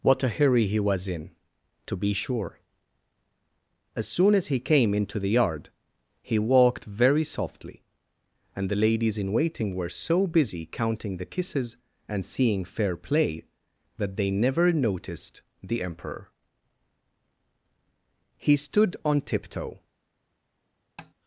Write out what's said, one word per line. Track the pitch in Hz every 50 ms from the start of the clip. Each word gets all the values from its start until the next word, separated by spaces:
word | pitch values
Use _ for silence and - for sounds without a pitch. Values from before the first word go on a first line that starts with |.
| -
What | 131 135 - 139
a | 120
hurry | - - 147 139 127 120 113
he | 98 104 107
was | 101 101 98 92 92
in, | 95 87 80 78 87 _ _ _ _ _ _ _ _ _ _ _
to | - -
be | 90 101 104 101
sure! | - - - 127 117 95 82 - _ _ _ _ _ _ _ _ _ _ _ _ _ _ _ _ _ _ _ _ _ _ _ _ _ _ _ _
As | 117 110
soon | - - - 180 208 208
as | 196 180
he | - 135 120
came | - - 156 143 120 104 101
into | 104 104 - - 104
the | 95 98
yard | 107 120 113 87 80 76 - - _ _ _ _ _ _ _ _ _ _ _
he | - 110 107
walked | 107 113 131 127 123 123 120 - -
very | 107 101 104 120 131 147 156 156
softly, | - - - 92 80 - - - 80 - - _ _ _ _ _ _ _ _ _ _ _ _ _ _ _
and | 98 98
the | 92 101
ladies | 101 110 110 113 113 117 110 104 107
in | 98 95
waiting | 101 120 160 165 - - 117 101 90
were | 92 87 85
so | - - - - 165 180 196
busy | 175 160 165 139 101 98 85 80
counting | - - - 117 113 113 - - 101 95
the | 87 110
kisses | - - - 175 - - 143 123 117 - _ _ _ _ _ _ -
and | 107 98 92
seeing | - - - 131 117 104 98 90
fair | - - - 107 95 87
play | - - - 143 156 147 98 78 82 - _ _ _ _ _ _ _ _ _ _ -
that | 107 98 95
they | 101 98 98
never | 95 98 113 131 131 160 175 180 170
noticed | 156 127 110 95 87 - - 85 - - - _ - _ _ _ _
the | - 95 117 - 90
Emperor. | 90 82 - - 80 - 82 - _ _ _ _ _ _ _ _ _ _ _ _ _ _ _ _ _ _ _ _ _ _ _ _ _ _ _ _ _ _ _ _ _ _ _ _ _ _ _ _ _ _ _
He | - - 147
stood | 143 - - - 208 214 185 - - _
on | 151 147 143
tiptoe. | - - 117 101 - - - 90 78 65 - - _ _ _ _ _ _ _ _ _ _ _ _ _ _ _ _ _ _ _ _ _ _ _ - - _ _ _ _